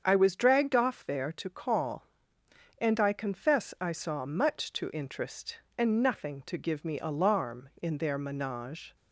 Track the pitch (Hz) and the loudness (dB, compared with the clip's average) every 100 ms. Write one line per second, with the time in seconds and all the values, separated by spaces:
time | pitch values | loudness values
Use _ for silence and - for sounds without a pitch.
0 | - 196 190 - 247 269 277 247 247 - | 4 6 6 6 4 6 4 4 2 -2
1 | - 143 139 - 185 - - 208 131 110 | -6 -2 -4 -6 -10 -8 0 0 0 -6
2 | _ _ _ _ _ - - _ 226 220 | _ _ _ _ _ -20 -20 _ 0 4
3 | 202 202 208 196 311 277 - - 180 165 | 2 2 -4 0 2 2 0 -6 -4 -4
4 | - 151 131 160 294 - - - 160 156 | -4 -4 -2 0 0 0 -8 -4 -4 -4
5 | 139 - 131 - - - _ - 233 220 | -6 -4 -6 -6 -14 -16 _ -2 2 4
6 | 262 - 202 139 - 165 165 151 165 151 | 2 0 -8 -8 -8 -6 -4 -4 -4 -4
7 | 160 147 190 202 123 120 135 - 170 147 | -4 2 2 2 -2 -8 -16 -8 -4 -2
8 | 156 143 143 139 139 123 120 160 - _ | -2 -2 -4 -4 -4 -4 -6 -10 -14 _
9 | _ | _